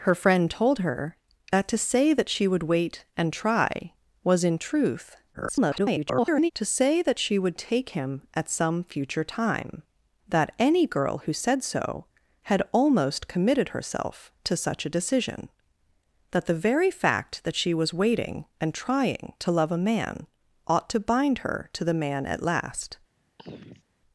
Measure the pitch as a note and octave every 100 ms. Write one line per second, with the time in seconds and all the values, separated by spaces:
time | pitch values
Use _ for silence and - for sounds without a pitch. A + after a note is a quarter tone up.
0 | - F3 G3 F#3 E3 - A#3 C4 F3+ B2
1 | D3+ - _ _ - F#3+ G3 A3+ - B3
2 | D4 D4 - - G3 F#3 E3 E3+ E3+ -
3 | - - E3 - G#3+ A3+ C#3 - - _
4 | _ _ F3+ F3+ F3 E3 - D4+ G#3+ A2+
5 | - - _ - - - F3 - G3+ D3+
6 | D3 B3+ A#3+ D4 E4+ - A3 - C4 E4
7 | D#4+ B3 - G3+ F#3 E3+ - A#3 B3+ E3
8 | C3+ C#3 - D#3+ - - E3 E3+ F3 D3+
9 | C3+ - D#3+ - A3+ - - - _ _
10 | _ _ _ E3 D3 - B3+ F4+ D4+ -
11 | C#3 C#3 - D3+ - C4+ - D#3 - -
12 | - _ _ _ - G3 - A3+ D4 A#3+
13 | C#3 - - F3+ G3 C#4+ F#3 - - -
14 | - - - _ - F3 - - D3+ E3+
15 | - C4 - - - _ _ _ _ _
16 | _ _ _ F3+ - E3 G3+ C#4 F#4+ -
17 | E3 G#2+ - - E3 - F3+ E3 D#3+ E3
18 | G#3+ A#3 - - - _ D#3+ - - C4+
19 | A#3 B2 - - - E3+ D#3 F3 F#3+ A3+
20 | B2 - - _ _ _ - E3 - A3+
21 | G#3 A#3+ C#4+ B3+ - - - - D#3+ E3
22 | C#3+ C#3 C3+ E2+ E3+ E3 - - - -
23 | _ _ _ _ - - - - _ _
24 | _